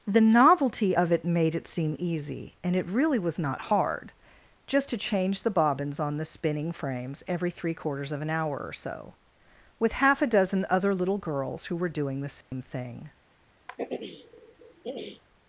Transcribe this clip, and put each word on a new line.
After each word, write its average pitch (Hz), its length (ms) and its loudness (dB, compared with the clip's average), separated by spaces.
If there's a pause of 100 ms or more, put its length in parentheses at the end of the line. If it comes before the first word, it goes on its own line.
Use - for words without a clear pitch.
The 208 140 6
novelty 240 760 6
of 170 160 4
it 170 140 4
made 165 320 2
it - 100 -6
seem 156 320 -2
easy, 147 640 -4
and 180 140 0
it 180 100 0
really 254 320 2
was 170 180 -2
not - 360 -2
hard, 160 420 0 (540)
just 269 240 0
to 220 80 -2
change 190 420 0
the 220 100 0
bobbins 143 480 0
on 147 200 -2
the 156 80 -4
spinning 151 440 -4
frames 131 560 -6
every 175 240 -2
three 165 220 -6
quarters 143 400 -6
of 143 80 -6
an 156 80 -4
hour 156 300 -2
or - 160 -8
so, - 400 -10 (640)
with 226 140 0
half 277 280 4
a 294 60 2
dozen 190 420 2
other 190 260 2
little 185 220 0
girls 139 500 -4
who 175 100 -4
were 175 120 -2
doing 139 320 -4
the 139 80 -6
same - 320 -10
thing. 123 480 -12 (2500)